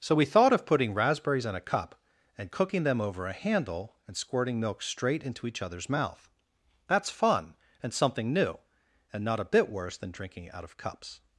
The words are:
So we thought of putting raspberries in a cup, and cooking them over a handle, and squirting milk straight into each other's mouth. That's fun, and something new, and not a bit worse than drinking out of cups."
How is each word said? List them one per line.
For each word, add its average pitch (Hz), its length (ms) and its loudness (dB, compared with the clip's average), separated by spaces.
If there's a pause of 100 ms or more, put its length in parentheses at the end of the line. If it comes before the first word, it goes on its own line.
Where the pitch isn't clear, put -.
So - 140 2
we 151 100 6
thought 240 300 8
of - 100 2
putting 131 300 2
raspberries 135 500 2
in 104 100 -4
a 90 60 -4
cup, - 400 -4 (380)
and 98 120 -10
cooking 185 340 -2
them 123 180 2
over 92 240 -4
a 95 80 -6
handle, 117 640 -4 (100)
and 98 80 -12
squirting 123 420 -2
milk 110 240 -2
straight 143 400 -2
into 123 240 -8
each 113 160 -6
other's 87 280 -8
mouth. 135 400 -4 (580)
That's 202 220 0
fun, 104 460 2 (260)
and 120 100 -6
something 120 400 0
new, 151 260 0 (540)
and 104 140 -4
not 113 140 0
a 98 40 -2
bit 190 260 4
worse 90 280 -6
than 95 120 -8
drinking 90 420 -12
out 87 120 -12
of - 140 -18
cups." - 420 -10 (180)